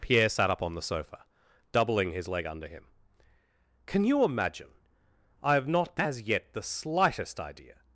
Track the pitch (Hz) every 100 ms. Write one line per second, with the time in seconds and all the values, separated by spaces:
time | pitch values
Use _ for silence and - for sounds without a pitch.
0 | - 120 110 - 95 92 87 82 - 82
1 | 76 - - _ _ _ _ 117 113 107
2 | 92 87 87 90 82 80 73 80 78 _
3 | _ _ - _ _ _ _ _ - 196
4 | 208 285 220 120 90 - 73 _ _ _
5 | _ _ _ _ 139 143 135 170 170 -
6 | 156 123 107 101 _ - - - 156 165
7 | 185 - 90 - 76 73 65 - _